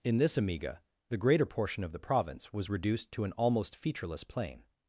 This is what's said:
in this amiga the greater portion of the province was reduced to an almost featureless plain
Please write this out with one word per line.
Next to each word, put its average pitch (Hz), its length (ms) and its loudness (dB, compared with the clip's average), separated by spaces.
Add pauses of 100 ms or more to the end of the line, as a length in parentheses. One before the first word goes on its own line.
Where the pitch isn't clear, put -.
in 113 140 4
this 147 180 4
amiga 82 460 -2 (280)
the 117 80 -2
greater 135 280 6
portion - 380 -4
of 85 80 -4
the 82 80 -10
province 95 520 -2
was 104 200 -4
reduced 104 420 -2
to 107 140 -2
an 98 80 -4
almost 117 420 0
featureless 85 480 -4
plain 73 400 -8 (240)